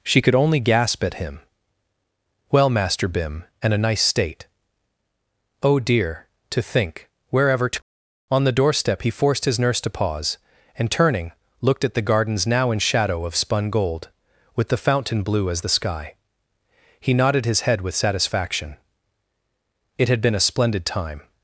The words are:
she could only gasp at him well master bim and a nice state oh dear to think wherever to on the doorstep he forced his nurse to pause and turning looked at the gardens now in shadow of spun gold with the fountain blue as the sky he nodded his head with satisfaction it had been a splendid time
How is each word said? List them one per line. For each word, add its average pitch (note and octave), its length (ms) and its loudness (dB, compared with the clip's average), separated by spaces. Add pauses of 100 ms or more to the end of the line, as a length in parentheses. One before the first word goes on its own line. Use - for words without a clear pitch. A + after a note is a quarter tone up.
she - 180 4
could B2 140 4
only D3+ 240 4
gasp A2+ 440 2
at F#2 120 -4
him D2 260 -10 (1080)
well C#3 180 4
master G2+ 380 0
bim E2 380 -4 (160)
and A2 120 2
a G#2 40 2
nice A2 240 0
state - 460 -2 (1160)
oh C#3+ 160 4
dear G#2+ 480 0 (220)
to - 120 -2
think - 460 -2 (220)
wherever B2+ 400 2
to - 120 -6 (500)
on C3+ 140 2
the C3 60 4
doorstep C3+ 520 0
he A#2 80 0
forced C#3+ 340 0
his A#2 140 0
nurse B2 220 0
to - 80 -6
pause D#2 480 -4 (380)
and A#2 140 -2
turning G#2 440 0 (280)
looked C3 220 2
at B2+ 100 -2
the A#2+ 80 0
gardens A2 460 0
now B2 240 2
in G#2+ 80 -2
shadow F#2+ 460 0
of E2+ 100 -6
spun G#2 340 -2
gold F#2+ 400 -2 (460)
with A#2+ 140 -2
the B2+ 80 2
fountain C3+ 440 0
blue G2+ 280 0
as F2 120 -4
the - 80 -8
sky D#2+ 460 -4 (840)
he C3 140 0
nodded C3 300 2
his A2+ 180 0
head A2 200 0
with F2+ 120 -4
satisfaction F#2 840 -4 (1200)
it B2+ 100 4
had A#2+ 140 2
been A2+ 120 2
a G2 60 -2
splendid A2+ 460 0
time D#2+ 360 -6 (220)